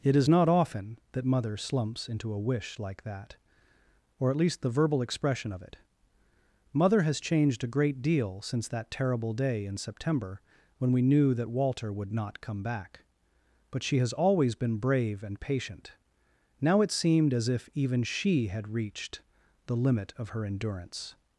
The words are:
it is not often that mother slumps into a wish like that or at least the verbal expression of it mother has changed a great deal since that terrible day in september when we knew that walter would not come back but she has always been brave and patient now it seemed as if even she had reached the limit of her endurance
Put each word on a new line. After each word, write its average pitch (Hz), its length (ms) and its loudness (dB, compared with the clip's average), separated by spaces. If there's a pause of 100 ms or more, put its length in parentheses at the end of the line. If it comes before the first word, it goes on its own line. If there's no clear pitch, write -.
it 135 120 4
is 143 140 6
not 165 200 8
often 113 500 0 (140)
that 127 140 -4
mother 117 320 0
slumps 117 500 -4
into 113 240 -4
a 101 80 -4
wish 117 380 -4
like 98 240 -8
that 101 340 -12 (800)
or 131 120 2
at 135 60 -2
least 170 260 0
the 131 80 0
verbal 147 320 2
expression 120 500 -4
of 92 100 -10
it - 160 -20 (960)
mother 185 300 4
has 151 180 0
changed 147 440 2
a 120 100 -8
great 143 280 0
deal 117 400 0
since - 260 -4
that 113 220 -6
terrible 117 440 -2
day 113 320 -2
in 98 100 -6
september 107 640 -6 (380)
when 127 140 2
we 127 100 4
knew 139 320 6
that 113 160 -4
walter 123 420 -2
would 101 200 -6
not 107 300 -6
come 101 200 -8
back 110 420 -8 (680)
but 123 120 -6
she - 160 0
has 123 140 2
always 160 420 2
been 117 240 -2
brave 113 440 0
and 101 180 -12
patient - 520 -6 (680)
now 175 180 4
it 208 120 2
seemed 160 420 4
as 117 140 0
if 123 260 -2
even 127 280 0
she 131 460 0
had 104 260 -6
reached - 460 -6 (460)
the 120 100 -2
limit 120 400 2
of 110 140 -8
her 110 160 -6
endurance 98 680 -6 (240)